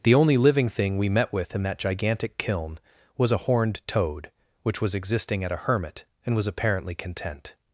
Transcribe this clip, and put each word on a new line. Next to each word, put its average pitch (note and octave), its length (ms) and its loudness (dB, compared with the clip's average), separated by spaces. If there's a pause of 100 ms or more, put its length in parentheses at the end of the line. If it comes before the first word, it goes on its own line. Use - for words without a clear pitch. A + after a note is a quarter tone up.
The A#2 120 8
only D3 220 6
living C3+ 300 4
thing G2 300 -2
we G2+ 120 0
met A2 220 2
with F#2 220 -4
in G2+ 100 -2
that F#2+ 140 -4
gigantic G#2 600 -2
kiln E2 420 -4 (380)
was A#2+ 140 2
a A2 60 2
horned A2+ 480 0
toad, D#2 440 -2 (320)
which - 180 -2
was G2+ 140 0
existing G2 500 -2
at F2+ 80 -4
a F2 60 -4
hermit G2 480 -4 (200)
and A#2+ 100 0
was G#2+ 120 0
apparently F#2 460 -2
content. - 640 -10 (180)